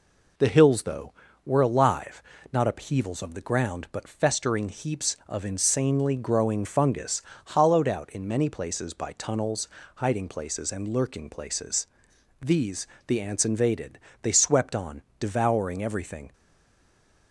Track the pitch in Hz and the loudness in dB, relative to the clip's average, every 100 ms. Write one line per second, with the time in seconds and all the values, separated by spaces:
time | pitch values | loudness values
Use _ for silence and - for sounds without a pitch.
0 | _ _ _ _ 131 156 151 117 - 71 | _ _ _ _ 4 8 8 6 -2 -8
1 | 69 _ - _ - 135 127 123 131 78 | -12 _ -20 _ 0 2 4 4 4 2
2 | - - - - - 127 117 - - 139 | -6 -16 -20 -20 -4 0 2 0 -4 -2
3 | 98 87 87 90 - 123 117 90 - 101 | -2 -8 -10 -10 -2 0 0 -4 -8 -10
4 | - - 147 - 127 110 101 - 156 147 | -12 0 0 0 -2 -2 -4 -6 -8 -4
5 | - - - 107 101 95 - - 135 139 | -4 -6 -8 -6 -6 -2 0 2 2 2
6 | 139 131 117 113 110 107 101 - 143 113 | 0 -2 2 2 4 0 0 2 2 0
7 | - - - - - 151 156 165 135 92 | -4 -8 -8 -20 -2 4 6 6 2 -2
8 | 73 101 95 117 151 - 85 - 85 - | -6 -8 -4 0 0 -2 -6 -6 -8 -8
9 | 76 - - 110 110 110 - - - - | -10 -8 -6 -2 -2 -4 -8 -14 -20 -2
10 | 127 107 92 - 76 - 78 98 104 120 | 0 0 -4 -8 -8 -6 -6 -6 -4 -2
11 | 127 - 73 - 71 - - - - _ | -2 -6 -12 -12 -8 -8 -4 -6 -6 _
12 | _ _ _ _ 131 170 110 90 - - | _ _ _ _ 0 0 0 -6 -12 -16
13 | - 120 101 104 113 110 120 110 - - | -4 -2 -2 -2 0 2 2 0 -6 -18
14 | - _ 113 - - 143 - 107 85 71 | -20 _ 0 2 4 2 2 -6 -6 -12
15 | _ _ 107 113 117 113 92 90 107 107 | _ _ -2 2 4 4 0 -4 -4 -4
16 | 85 78 69 _ _ _ _ _ _ _ | -8 -12 -14 _ _ _ _ _ _ _
17 | _ _ _ | _ _ _